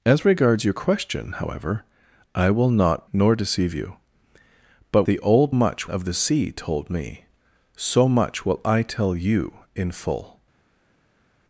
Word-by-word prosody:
As 135 - +4
regards 125 - +4
your 100 - +2
question, - - -3
however, - - -6 0.5
I 90 0 +2
will 120 +5 +3
not 95 -7 +2
nor 100 +3 +4
deceive 95 -5 -1
you, 75 - -8 0.9
but - - +5
the - - +1
old 130 +6 +4
much 120 -4 0
of 95 -3 -5
the 90 - -4
sea 145 - +2
told 75 -1 -6
me, 85 -4 -7 0.5
so 125 +1 +4
much 120 -5 0
will - - -1
I 110 +1 +2
tell 100 -5 -2
you 100 +3 -2 0.2
in 90 -2 -4
full. - - -7
105 Hz, 145 wpm, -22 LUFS, 90-120 Hz, 0.9 s, but